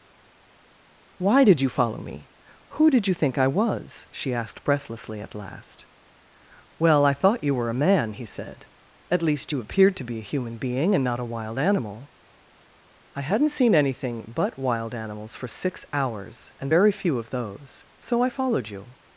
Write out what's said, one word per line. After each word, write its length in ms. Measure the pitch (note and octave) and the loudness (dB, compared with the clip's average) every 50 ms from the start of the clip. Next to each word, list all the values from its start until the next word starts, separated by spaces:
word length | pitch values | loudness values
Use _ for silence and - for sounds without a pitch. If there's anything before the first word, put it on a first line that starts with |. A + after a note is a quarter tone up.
| _ _ _ _ _ _ _ _ _ _ _ _ _ _ _ _ _ _ _ _ _ _ - - | _ _ _ _ _ _ _ _ _ _ _ _ _ _ _ _ _ _ _ _ _ _ -8 -2
"Why 260 | F3+ G3 A#3 C4+ C4+ | 0 4 6 6 8
did 160 | A3 F3 B2 | 8 8 6
you 80 | C3+ B2+ | 4 0
follow 300 | - - B2 A#2 A2+ A#2+ | 2 2 0 0 0 -6
me? 340 | - E2+ - D2 - _ _ _ _ - - - - _ | -8 -10 -10 -12 -14 _ _ _ _ -20 -20 -20 -20 _
Who 200 | - - D#4 D#4+ | 0 4 4 6
did 160 | C4+ B3 G3+ | 6 4 4
you 80 | G3 F3 | 2 0
think 240 | - - C#3 B2 C#3+ | 2 2 0 2 2
I 80 | C3 | 2
was?" 640 | C3+ C#3 F#3 A3+ A3+ B2+ G#2+ - C3+ - - - - | 2 2 2 0 2 0 -2 -4 -8 -14 -14 -14 -14
she 240 | - - - C3+ B2 | -12 -8 -4 -4 -2
asked 300 | A#2+ A2+ G#2 - - _ | -2 -4 -6 -10 -6 _
breathlessly 560 | - C#3+ C#3+ - - A#2 A2 - - A2 G#2 | 0 0 0 -2 -10 -12 -10 -8 -10 -8 -8
at 160 | G#2+ - - | -10 -10 -10
last. 500 | G#2 G2+ - G#2+ - - - - - - _ _ _ _ _ _ _ _ _ _ _ - - - - - _ _ | -10 -10 -10 -12 -14 -16 -18 -20 -20 -20 _ _ _ _ _ _ _ _ _ _ _ -20 -20 -20 -20 -20 _ _
"Well, 300 | _ E3 E3 D#3 D3 C#3+ | _ 4 6 6 6 6
I 80 | C#3+ C#3 | 4 2
thought 300 | - - G3 - - - | 4 2 2 2 2 0
you 100 | C#3+ C#3 | 0 0
were 160 | B2 A#2 A#2 | 0 0 0
a 100 | A#2 B2+ | 0 2
man," 340 | C#3+ F3 G3+ D#3+ A#2+ A2 G#2+ | 4 4 4 2 2 -2 -6
he 120 | G2+ A#2+ | -8 -10
said; 400 | - - - G#2 F#2+ - - - - _ _ _ _ _ _ _ _ | -10 -8 -10 -10 -10 -12 -16 -20 -20 _ _ _ _ _ _ _ _
"at 100 | F3+ E3 | -2 0
least, 300 | E3 D#3+ D3 C#3+ - - | 2 0 0 -2 -4 -6
you 100 | D3+ C3 | -6 -6
appeared 340 | G#2+ - - G3 F#3+ G3 F#3 - | -6 -4 2 4 4 4 4 -2
to 60 | B2+ | -8
be 120 | A#2 A#2 | -6 -6
a 120 | A2+ G#2+ - | -8 -6 -4
human 280 | - C#3 B2 A#2 A#2 | -4 -4 -4 -4 -6
being, 380 | A2 C3+ B2 B2 B2+ D3+ G3 G#3 | -4 -4 -2 0 0 2 2 2
and 100 | D3 C3 | 2 2
not 160 | B2+ A#2+ A#2+ | 0 -2 -2
a 100 | B2 A#2 | -4 -6
wild 280 | A#2 A2+ A2 A2 A2+ B2 | -6 -6 -6 -6 -4 -2
animal. 520 | C#3+ F#3 G3+ D#3+ A#2 G#2+ G2+ A2+ C#3 - _ _ _ _ _ _ _ _ _ _ _ _ _ _ _ _ _ _ _ _ _ | 0 0 0 0 -2 -6 -10 -12 -16 -20 _ _ _ _ _ _ _ _ _ _ _ _ _ _ _ _ _ _ _ _ _
I 60 | C#3 | -8
hadn't 300 | C#3 C#3 F#3 A#3 D4 D4+ | -2 -2 0 2 2 0
seen 240 | - - B3+ A#3+ G3 | 2 2 4 6 6
anything 580 | D3+ C#3+ C#3 B2+ - - B2 A#2+ A2+ G#2+ - A#2 | 4 4 2 -2 -2 -4 -6 -6 -6 -10 -8 -4
but 240 | - F3+ A3+ - - | -2 -2 -2 -2 -2
wild 360 | C3 B2+ A#2+ A2+ A2+ A2+ B2 | -2 0 0 0 -2 -6 -6
animals 420 | A#2 A2 G#2+ G#2+ G#2+ G#2+ A2 - | -6 -6 -6 -8 -8 -8 -10 -8
for 120 | - - A#2+ | -8 -8 -8
six 360 | - - - F#3 - - - - | -8 -4 -4 -4 -4 -6 -12 -6
hours, 600 | - C#3+ C#3 B2 A2+ G#2 F#2 F#2+ - - - - - - | -4 -2 -2 -2 -4 -6 -10 -12 -14 -16 -18 -18 -12 -10
and 140 | C#3 C#3 | -2 2
very 240 | D#3 E3+ G3+ G#3+ | 4 6 6 4
few 260 | F#3+ - - F3+ C#3 A#2+ | 4 2 0 0 0 0
of 120 | A2+ - | -2 -4
those; 560 | - B2+ A#2+ G#2 G2 G#2+ C#3+ - - - - _ _ _ | -6 -4 -4 -6 -8 -12 -14 -16 -16 -18 -18 _ _ _
so 240 | - - B3 A#3 | -6 -2 0 0
I 60 | B3 B3+ | 0 0
followed 400 | - - C4 C4 A3+ C#3 A2 G#2+ | -2 -2 -2 0 0 -2 -2 -4
you." 280 | G#2+ F#2+ G2+ A#2 B2+ _ _ _ _ | -12 -12 -12 -16 -20 _ _ _ _